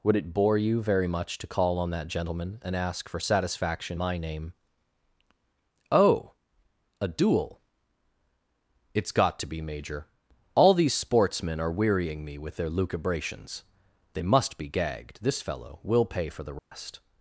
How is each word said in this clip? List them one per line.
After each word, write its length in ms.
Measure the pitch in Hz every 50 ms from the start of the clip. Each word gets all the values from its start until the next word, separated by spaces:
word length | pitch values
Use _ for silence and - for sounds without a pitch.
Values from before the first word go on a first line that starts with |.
| -
"Would 120 | 107 107
it 180 | 104 76 85 85
bore 240 | 101 101 107 107
you 240 | 107 107 110 113 117
very 260 | 107 107 98 95 92
much 300 | 90 87 85 87 - -
to 100 | - -
call 300 | - - 101 90 90 90
on 140 | 87 87 87
that 160 | 85 85 76
gentleman 520 | 82 - 85 82 82 82 85 85 92 104 120 -
and 120 | 92 90
ask 320 | 90 90 90 87 - -
for 120 | - - 85
satisfaction 800 | - - 107 98 90 87 - - - 82 82 - - - 87 87
my 180 | 90 92 90
name?" 380 | 87 82 80 78 78 80 87 - _ _ _ _ _ _ _ _ _ _ _ _ _ _ _ _ _ _ _ _ _ _ _ _ _ _ _
"Oh! 400 | 135 165 202 196 135 - - - _ _ _ _ _ _ _ _ _ _ _ _ _ _
A 60 | 104 90
duel!" 520 | 80 - 175 220 160 92 73 - - _ _ _ _ _ _ _ _ _ _ _ _ _ _ _ _ _ _ _ _ _ _ _ _ _ _ _ _
"It's 180 | 107 - -
got 260 | - - 98 85 - -
to 60 | -
be, 140 | 73 80 80
Major. 480 | 80 78 76 76 76 - 73 73 - _ _ _ _ _ - _ _ _ _
All 180 | 123 151 190
these 220 | 196 175 170 135
sportsmen 680 | - - - _ 120 117 104 90 - - - 82 80 78
are 120 | 82 82
wearying 520 | 82 95 110 110 101 92 87 80 78 78 76
me 140 | 73 71
with 200 | 71 76 78 -
their 120 | - 85 80
lucubrations. 920 | 80 92 92 90 - 82 76 90 87 78 - - - - - - - - _ _ _ _ _ _ _ _ _ _ _
They 80 | 90
must 340 | 85 90 117 135 - - -
be 120 | - 78
gagged. 500 | 71 - 92 85 73 64 55 58 - - - 104
This 180 | 127 - -
fellow 380 | - - 71 62 60 - - -
will 240 | - 92 113 120 117
pay 240 | - - 92 82 73
for 140 | - - 73
the 100 | - 69
rest." 460 | 73 _ _ - - - - - - _ _ _ _